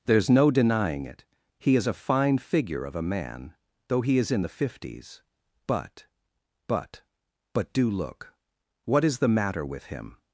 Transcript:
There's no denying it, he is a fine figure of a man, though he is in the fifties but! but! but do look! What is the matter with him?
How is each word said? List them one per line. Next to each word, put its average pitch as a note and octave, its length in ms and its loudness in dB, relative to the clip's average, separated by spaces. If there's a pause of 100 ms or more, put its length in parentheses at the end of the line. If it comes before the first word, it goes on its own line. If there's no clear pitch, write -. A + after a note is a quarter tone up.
There's A2 240 4
no C#3 180 8
denying A2+ 560 2
it, - 200 -16 (340)
he C3+ 160 4
is A2+ 100 2
a A2+ 80 0
fine C3+ 460 0
figure E2 460 -2
of C#2+ 100 -10
a E2 80 -2
man, E2 500 -6 (340)
though B2 140 0
he C3 160 0
is B2 140 0
in A2+ 100 0
the F2+ 80 -2
fifties - 720 -10 (460)
but! - 380 -6 (640)
but! - 340 -6 (520)
but G#2 200 -2
do B2 160 2
look! F#2 440 -6 (520)
What C#3+ 180 2
is C#3+ 160 -2
the C3 80 2
matter G2 380 0
with C2+ 200 -10
him? A1+ 340 -12 (140)